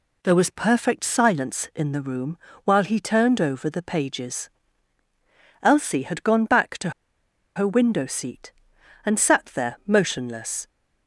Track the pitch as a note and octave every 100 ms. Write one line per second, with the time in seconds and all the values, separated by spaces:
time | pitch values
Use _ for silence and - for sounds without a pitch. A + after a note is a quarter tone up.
0 | _ _ - F3 F3 - G#3 A#3+ - -
1 | - - A#3 D#3+ C3 - - - D3 C#3+
2 | C3+ B2+ C3+ E3+ - - - G3 G3 A3
3 | - A3 A#3+ B3 D#3 C3 D#3 F3 - E3+
4 | C3+ - B2 - - _ _ _ _ _
5 | _ _ _ _ _ _ G3+ D4 - C#3+
6 | C3 E3 - A3+ A3 A#3+ - - E3+ -
7 | _ _ _ _ _ - G3+ A#3 A#3+ E3+
8 | C3 - B2+ - - _ _ _ _ _
9 | - G#3+ - D4 - - A#2+ - - G#3
10 | - - B2 A2+ - - - _ _ _